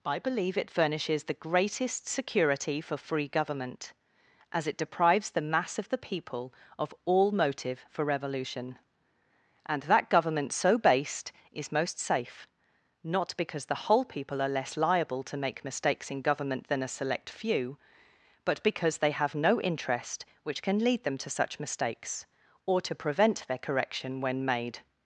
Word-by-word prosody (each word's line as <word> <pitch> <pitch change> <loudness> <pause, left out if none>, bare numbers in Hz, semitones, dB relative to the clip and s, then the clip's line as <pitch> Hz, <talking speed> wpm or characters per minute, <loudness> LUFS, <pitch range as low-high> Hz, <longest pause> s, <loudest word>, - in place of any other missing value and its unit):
I 145 - 0
believe 205 -8 -1
it - - -1
furnishes 155 -2 +1
the 155 - -3
greatest 185 - 0
security 150 - +1
for 155 -2 -5
free 150 +1 -2
government, 140 -4 -3 0.6
as 165 -2 -1
it 150 - -3
deprives 170 +6 +4
the 170 - 0
mass 155 +1 0
of 215 -3 -4
the 260 - 0
people 145 - -7 0.3
of 150 - -2
all 190 +3 +6
motive 135 -9 0
for 155 - -3
revolution; 135 -3 -3 0.9
and 150 -3 -1
that 165 - +5
government 160 - +3
so 190 +6 +5
based 135 - +3 0.2
is 150 -1 -8
most 155 +3 0
safe, - - -2 0.6
not 175 +2 -1
because 155 -6 -4
the - - -3
whole 225 +5 +6
people 140 - -6
are 135 - +2
less 135 -1 -3
liable 160 -5 +2
to 145 - -8
make 135 0 -4
mistakes 140 +2 -1
in 135 -1 -6
government 140 -2 0
than 145 -2 0
a 130 - -2
select 135 +1 -3
few, 145 - -2 0.7
but - - 0
because 170 -7 +2
they 150 -1 +3
have 145 +1 0
no 170 +10 +4
interest 135 -9 -2 0.2
which 150 -3 -5
can 195 +2 +2
lead 240 0 +3
them 140 -2 -1
to - - -7
such - - -1
mistakes, - - -4 0.4
or 185 -1 +3
to - - -4
prevent 200 +8 +3
their 130 -1 -3
correction 130 -1 -2
when 130 0 -1
made. 120 -3 -1
150 Hz, 165 wpm, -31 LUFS, 135-180 Hz, 0.9 s, all